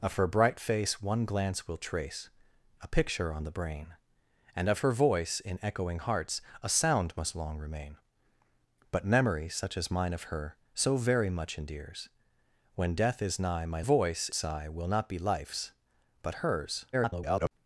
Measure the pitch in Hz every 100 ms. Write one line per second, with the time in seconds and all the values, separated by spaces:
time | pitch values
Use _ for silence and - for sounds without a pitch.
0 | 98 - 92 107 117 - - 107 101 -
1 | 98 113 113 101 98 92 - 82 - 85
2 | - - - - - _ _ _ - -
3 | 156 - 85 78 78 85 82 76 80 85
4 | _ _ _ _ - - 90 104 135 117
5 | 143 90 82 - - 90 104 - 90 85
6 | 117 101 78 - - - 101 - 160 131
7 | 85 - 80 85 78 76 76 78 73 76
8 | _ _ _ _ _ _ _ _ _ 87
9 | 98 120 123 78 82 - - - 85 90
10 | 90 85 - 80 76 - _ - 135 135
11 | 117 123 98 87 78 - 76 73 - -
12 | - _ _ _ _ _ _ - 87 85
13 | 117 - 101 - 92 85 82 82 85 143
14 | 87 82 - - 78 78 76 78 85 107
15 | - 90 95 85 73 - - _ _ _
16 | _ _ 82 - 165 87 71 - - 131
17 | 117 87 82 95 - _